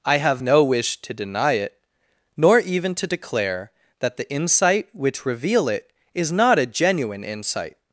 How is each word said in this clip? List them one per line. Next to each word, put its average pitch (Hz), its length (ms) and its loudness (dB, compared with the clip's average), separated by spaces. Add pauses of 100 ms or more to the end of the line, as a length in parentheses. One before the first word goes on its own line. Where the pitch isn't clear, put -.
I 143 120 2
have 139 260 0
no 139 220 6
wish 127 380 0
to - 120 -12
deny 107 400 -2
it, 101 200 -2 (640)
nor 185 220 6
even 180 360 -2
to 185 120 -6
declare 104 640 -4 (280)
that - 180 -4
the - 140 -8
insight 175 640 0
which 135 320 -4
reveal 139 420 0
it 104 240 -4 (220)
is 165 180 -4
not 220 260 4
a 135 80 2
genuine 120 580 -2
insight. 104 540 -8 (160)